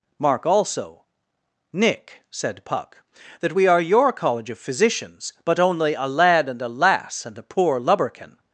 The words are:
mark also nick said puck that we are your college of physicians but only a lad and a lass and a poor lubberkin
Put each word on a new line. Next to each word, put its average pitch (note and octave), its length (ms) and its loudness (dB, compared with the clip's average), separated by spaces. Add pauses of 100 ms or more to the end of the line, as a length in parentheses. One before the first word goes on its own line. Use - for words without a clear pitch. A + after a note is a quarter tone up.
(180)
mark C#3 260 0
also D3 580 -2 (680)
nick - 560 -2
said - 360 -8
puck - 320 -8 (420)
that D#3+ 140 -4
we F#3+ 160 2
are F3 140 4
your A#3 300 2
college A#2+ 380 -2
of A2+ 80 -10
physicians - 760 -4 (120)
but E3+ 140 2
only E3 340 2
a C3+ 140 -4
lad D#3 420 4
and B2 120 -10
a A#2+ 60 -6
lass C#3+ 580 0
and G#2+ 120 -14
a A2 60 -18
poor D#3 360 0
lubberkin C3+ 600 -2 (140)